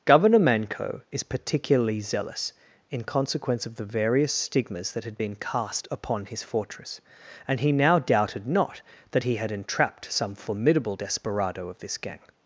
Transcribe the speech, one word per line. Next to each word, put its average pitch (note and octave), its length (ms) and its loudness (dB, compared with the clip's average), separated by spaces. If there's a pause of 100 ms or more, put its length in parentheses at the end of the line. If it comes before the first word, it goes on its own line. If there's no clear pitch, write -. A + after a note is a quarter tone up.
Governor G3+ 340 8
Manco A2 600 2 (100)
is C3+ 100 -6
particularly A#2 800 0
zealous, - 520 -6 (360)
in A#2+ 140 -8
consequence C3 640 -2
of A2+ 80 -10
the A2 100 -6
various A#2 480 2
stigmas - 600 -2
that A2+ 100 -6
had A2 160 -12
been G#2 180 -4
cast - 560 -6
upon G#2+ 360 -4
his - 140 -10
fortress, - 600 -6 (480)
and C3 100 0
he D3 140 2
now D3 260 6
doubted G#2+ 480 0
not E3 340 -2 (300)
that B2+ 140 0
he A#2+ 120 0
had G#2+ 140 -4
entrapped - 600 -4
some G2+ 240 -4
formidable A2+ 580 2
desperado G2 800 -4
of - 80 -14
this - 180 -10
gang. - 220 -10 (280)